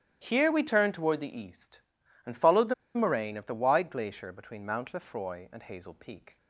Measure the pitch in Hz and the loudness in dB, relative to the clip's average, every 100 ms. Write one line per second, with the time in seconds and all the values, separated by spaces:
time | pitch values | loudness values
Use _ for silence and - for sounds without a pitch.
0 | _ _ - 240 320 320 302 214 208 170 | _ _ -2 2 4 2 4 4 4 2
1 | 160 156 139 120 98 - - - _ _ | 0 0 -4 -10 -12 -16 -20 -20 _ _
2 | _ _ - 120 165 190 233 247 _ 240 | _ _ -12 4 6 6 4 -2 _ -2
3 | 214 123 107 104 - 113 127 156 180 131 | 0 0 -2 -8 -8 0 4 4 2 -6
4 | 107 - 98 92 - 107 101 110 131 180 | -6 -8 -14 -14 -14 -12 -6 -6 -6 -12
5 | - 117 95 87 92 117 - 95 90 82 | -10 -8 -8 -10 -14 -18 -14 -14 -14 -18
6 | - 92 - _ | -18 -18 -20 _